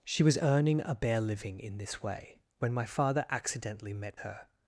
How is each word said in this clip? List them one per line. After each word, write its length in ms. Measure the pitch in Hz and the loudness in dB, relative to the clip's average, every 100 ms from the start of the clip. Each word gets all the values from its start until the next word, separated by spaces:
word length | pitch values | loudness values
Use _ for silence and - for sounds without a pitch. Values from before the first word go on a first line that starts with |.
"She 200 | - - | -4 4
was 140 | 156 139 | 6 6
earning 420 | 156 143 151 151 | 4 4 4 2
a 140 | - | 0
bare 260 | 120 117 113 | -2 2 2
living 380 | 110 104 104 95 | 0 -2 -6 -10
in 180 | 110 101 | -8 -8
this 240 | 101 - | -8 -6
way, 400 | 107 92 - - _ _ | -6 -6 -12 -20 _ _
when 140 | 120 | -2
my 120 | 123 | 0
father 400 | 117 - 135 139 - | -2 0 2 2 0
accidentally 640 | 131 - 120 110 107 104 | -4 -4 -6 -6 -8 -6
met 220 | 101 101 - | -6 -6 -8
her. 300 | 101 98 - _ | -12 -12 -18 _